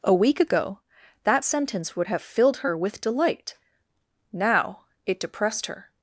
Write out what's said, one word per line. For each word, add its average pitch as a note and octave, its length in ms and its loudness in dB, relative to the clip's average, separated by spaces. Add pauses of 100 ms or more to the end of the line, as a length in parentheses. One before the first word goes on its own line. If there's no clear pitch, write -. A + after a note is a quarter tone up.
A G3 100 4
week A3 260 4
ago G3 400 0 (440)
that G#3 220 2
sentence C4+ 520 -4
would F3 120 -2
have F#3+ 140 -4
filled - 360 2
her F3 200 -4
with F3+ 240 -4
delight, B3+ 540 -2 (760)
now G3 520 0 (220)
it F#3 140 -2
depressed - 460 -4
her. - 260 -16 (120)